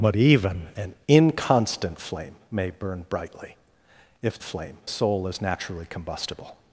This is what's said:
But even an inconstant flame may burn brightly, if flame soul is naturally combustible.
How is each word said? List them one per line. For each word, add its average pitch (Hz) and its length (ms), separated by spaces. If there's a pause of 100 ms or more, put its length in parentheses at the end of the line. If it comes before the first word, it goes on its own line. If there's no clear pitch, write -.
But 107 140
even 104 480 (120)
an 95 200 (120)
inconstant 127 920
flame 80 340 (160)
may 95 220
burn 90 360
brightly, - 480 (680)
if 113 180
flame 78 340 (120)
soul 101 400
is 90 140
naturally 90 480
combustible. - 720 (140)